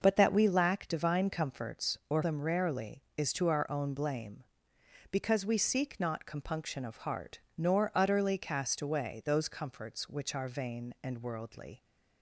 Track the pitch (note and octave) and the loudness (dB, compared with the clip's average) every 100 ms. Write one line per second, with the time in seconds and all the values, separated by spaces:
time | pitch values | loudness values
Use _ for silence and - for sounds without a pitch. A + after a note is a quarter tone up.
0 | G3 - G3+ G3 G#3+ F3+ F3 G3 - D#3+ | 6 6 6 6 6 6 2 0 -2 0
1 | E3 F3+ G3 - C#3+ - A#2 A#2 - - | 2 2 0 0 -2 -2 -8 -4 -6 -6
2 | _ D#3 D#3+ D3+ D3+ F3 F#3 B2 A2 A#2+ | _ 0 0 -2 -2 0 0 -2 -6 -12
3 | _ - D3 - F3 D3+ - C#3+ C#3+ C#3 | _ -4 -2 2 2 2 0 -2 -2 -2
4 | D3 B2+ A2 A#2 - _ _ _ _ - | -2 -2 -8 -14 -20 _ _ _ _ -20
5 | - G3+ - A3 G3 A3 - B3+ C#4+ - | -2 -2 2 2 2 0 2 0 -2 -2
6 | F3 D#3 - D3+ - D#3+ - - B2 - | -2 -2 -6 -8 -4 -6 -4 -6 -6 -6
7 | D#3 A2 D#2 - _ - E3+ G3 G#3+ - | -6 -6 -8 -16 _ -2 2 4 2 2
8 | G3 G3+ G3 F#3+ - C#3+ C3 - C#3+ D3+ | 4 4 2 -2 -2 -4 -2 -4 -2 -2
9 | A2+ A2 D3 D3 D#3 - C#3+ - A2+ - | -2 -4 2 2 2 -6 -8 -8 -10 -10
10 | - C#3+ C3+ C#3 C3 B2+ B2+ A#2+ A#2+ - | -8 -6 -4 -6 -6 -4 -6 -6 -8 -8
11 | C3 A#2+ A#2+ A2+ A2+ - C#2 G#2+ _ _ | -8 -6 -6 -6 -8 -12 -14 -16 _ _
12 | _ _ | _ _